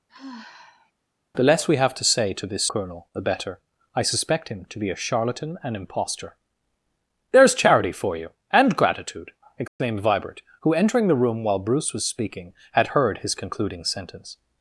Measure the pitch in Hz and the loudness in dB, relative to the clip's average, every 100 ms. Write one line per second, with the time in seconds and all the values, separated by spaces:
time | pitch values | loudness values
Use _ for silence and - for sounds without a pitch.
0 | _ - 269 233 220 - - _ _ _ | _ -20 -18 -16 -18 -20 -20 _ _ _
1 | _ _ _ - 131 160 - 139 131 - | _ _ _ 2 4 4 4 2 2 0
2 | - - 104 - 95 98 - 113 92 87 | 0 0 0 -4 -6 -4 -2 -4 -6 -12
3 | _ 98 95 92 - 90 _ _ _ - | _ -6 -4 -4 -6 -12 _ _ _ -2
4 | 110 117 - 160 - 104 92 107 101 85 | -2 -2 -2 -4 -4 -12 -10 -6 -4 -4
5 | - 120 117 - 156 180 135 107 92 117 | -2 -2 -2 -4 -10 -10 -8 -8 -8 -6
6 | 98 - 92 _ _ _ _ _ _ _ | -6 -8 -12 _ _ _ _ _ _ _
7 | _ _ _ 254 262 - - 135 101 - | _ _ _ 6 8 6 4 4 2 -4
8 | 104 82 82 _ _ 214 262 160 104 85 | -6 -6 -10 _ _ 4 4 4 2 2
9 | 95 - 82 _ _ _ 123 _ 113 107 | -8 -12 -16 _ _ _ -10 _ -4 0
10 | 107 98 - - _ _ 156 160 214 247 | 2 0 -2 -16 _ _ 0 4 4 4
11 | 208 135 123 113 110 98 98 139 - 113 | 2 4 2 0 0 0 0 0 -2 -4
12 | - - 107 98 87 _ - - 110 147 | -6 -6 -8 -8 -16 _ -2 0 2 2
13 | 120 92 104 - 95 - 101 87 82 101 | 0 -2 -6 -6 -8 -4 -4 -4 -8 -8
14 | 92 95 - - _ _ | -10 -18 -20 -20 _ _